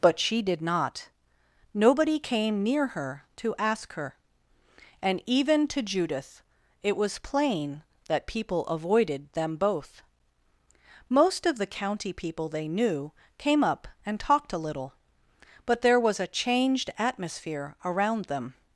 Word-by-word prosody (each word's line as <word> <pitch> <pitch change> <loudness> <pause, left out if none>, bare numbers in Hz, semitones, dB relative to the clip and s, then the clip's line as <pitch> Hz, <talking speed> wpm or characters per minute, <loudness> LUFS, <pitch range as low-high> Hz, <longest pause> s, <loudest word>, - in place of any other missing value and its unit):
But 170 -2 +7
she 225 +1 +2
did 180 -6 -1
not. 170 0 -1 0.7
Nobody 295 +9 +6
came 220 -7 0
near 275 +6 +2
her 140 - -8
to 225 -2 -3
ask 220 +1 -1
her; - - -7 0.8
and 190 -2 0
even 295 +4 +4
to 280 -1 -2
Judith 175 -9 -3 0.4
it 205 +1 +1
was 205 -2 -1
plain 165 - -1 0.2
that 155 -2 0
people 220 -7 -3
avoided 165 -4 +1
them 160 -1 -2
both. 195 -6 -1 1.1
Most 315 +9 +5
of 330 -9 +2
the 200 - -1
county 200 0 -4
people 165 -2 -6
they 155 0 -5
knew 160 -5 -1 0.3
came 295 0 +4
up - - 0 0.2
and 210 +1 -4
talked 290 +4 +3
a - - 0
little, 150 -5 -7 0.7
but 235 -1 +2
there 245 0 +7
was 215 -4 +2
a 190 - 0
changed 255 +7 +2
atmosphere 160 - -4
around 200 +3 0
them. 130 -4 -6
200 Hz, 140 wpm, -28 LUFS, 160-245 Hz, 1.1 s, But